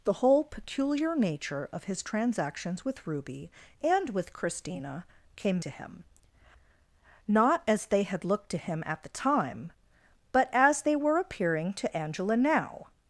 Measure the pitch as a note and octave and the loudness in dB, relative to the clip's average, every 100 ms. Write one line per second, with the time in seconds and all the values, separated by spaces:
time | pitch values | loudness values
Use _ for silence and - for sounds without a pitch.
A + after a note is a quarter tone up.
0 | - G3 B3+ C#4 D4 - - - C#4 D4 | -2 2 6 6 4 -10 -8 -2 0 0
1 | D#4+ E4 F#3+ D3 - C#3+ - E3 - F#3 | 0 2 0 -2 -6 -6 -6 -8 -6 -8
2 | - G#3+ A#3+ G#3+ D3 - E3+ F3+ C4 C4 | -4 -2 0 0 -4 -4 -6 -4 -6 -6
3 | - D3 C#3 C3+ E3+ - - _ D4+ F#4+ | -6 -6 -6 -12 -14 -20 -20 _ 0 2
4 | E4 F#3+ F3 - F3 - - F3+ C#3 C#3 | 0 -4 -6 -6 -6 -6 -10 -10 -8 -10
5 | - - _ - G3+ F#3 D#3+ - - - | -14 -20 _ -4 -2 -2 -4 -12 -16 -16
6 | - _ _ _ - - _ _ _ _ | -20 _ _ _ -20 -20 _ _ _ _
7 | _ - - G#3+ A3 A3+ - G#3+ - G3+ | _ -14 2 6 6 4 2 0 2 0
8 | G3 F#3 E3+ G#3 - F3 - D#3+ D#3 D#3+ | 2 -4 0 -2 -2 -8 -4 -6 -6 -8
9 | - - C4 C#4+ C3+ G#2 D#3+ _ _ _ | -10 -4 0 2 0 -6 -14 _ _ _
10 | _ _ _ C4 B3+ A#3+ C#4 D4 D4 D4+ | _ _ _ 2 2 6 4 4 0 2
11 | D4 D#4+ F#4 - F3 D#3 E3+ G3+ - D#3+ | 2 0 -2 -2 0 0 -2 -4 -4 -4
12 | D#3 D#3 F#3+ A#3 C#4 C#4+ D3 - - _ | -4 -4 0 2 4 2 0 -10 -18 _